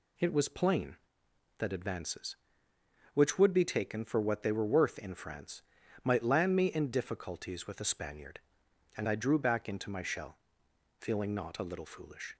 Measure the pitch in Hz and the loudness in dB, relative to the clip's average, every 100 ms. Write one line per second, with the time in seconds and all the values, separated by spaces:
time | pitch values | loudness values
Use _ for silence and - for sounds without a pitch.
0 | _ _ 175 147 - - 180 160 71 - | _ _ 2 2 0 0 2 2 -2 -12
1 | _ _ _ _ _ _ 107 92 95 90 | _ _ _ _ _ _ -4 -2 -4 -4
2 | - - - - _ _ _ _ _ _ | -6 -8 -10 -14 _ _ _ _ _ _
3 | _ - 143 - 196 180 170 117 101 107 | _ 4 4 6 6 6 2 0 -2 -6
4 | 110 117 107 104 110 110 107 143 143 - | 0 0 2 0 0 0 4 4 4 0
5 | 104 90 - 73 - - _ _ _ - | -10 -10 -10 -12 -12 -16 _ _ _ -6
6 | 131 127 117 139 185 185 185 160 143 127 | 2 2 6 4 4 2 2 0 0 0
7 | - 113 - 87 - 90 - 98 107 - | -2 -8 -6 -8 -8 -8 -8 -6 -4 -4
8 | 76 73 69 - _ _ _ _ _ - | -6 -10 -14 -18 _ _ _ _ _ -4
9 | 107 107 127 151 127 117 - 98 - 98 | -2 0 2 2 2 0 -4 -8 -6 -6
10 | 90 - 71 - _ _ _ _ _ _ | -6 -8 -8 -16 _ _ _ _ _ _
11 | - 107 101 101 82 - 90 90 80 - | -4 -2 0 -2 -4 -8 -8 -8 -10 -14
12 | 78 - - | -16 -12 -12